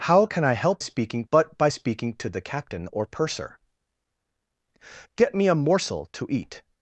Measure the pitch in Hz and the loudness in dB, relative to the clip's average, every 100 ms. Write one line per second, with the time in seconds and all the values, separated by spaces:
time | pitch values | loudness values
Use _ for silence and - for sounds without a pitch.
0 | - 180 214 - 143 113 170 196 - - | 6 4 4 0 0 2 0 -2 -6 -4
1 | 113 117 113 156 160 - 151 - - 110 | -2 -4 2 2 2 0 0 0 -4 -4
2 | 120 113 113 92 - 143 - 90 87 107 | -6 -6 -8 -8 -8 -10 -8 -12 -8 -6
3 | 107 - 156 - 76 - _ _ _ _ | -6 -4 -4 -4 -12 -16 _ _ _ _
4 | _ _ _ _ _ _ _ _ - - | _ _ _ _ _ _ _ _ -20 -20
5 | - - 233 196 196 165 143 190 - 85 | -18 0 0 4 2 2 4 2 0 -8
6 | 73 - - 127 82 - _ _ | -10 -10 -4 -4 -4 -18 _ _